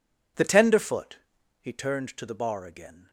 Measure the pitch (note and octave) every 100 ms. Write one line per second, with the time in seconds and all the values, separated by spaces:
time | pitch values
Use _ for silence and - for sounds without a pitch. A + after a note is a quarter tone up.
0 | _ _ _ - - G3 A3+ G#3+ - A2
1 | - - _ _ _ _ B2+ - C3+ C#3
2 | C3 - A2+ G#2+ A#2 G2+ F2+ E2 E2 E2
3 | F#2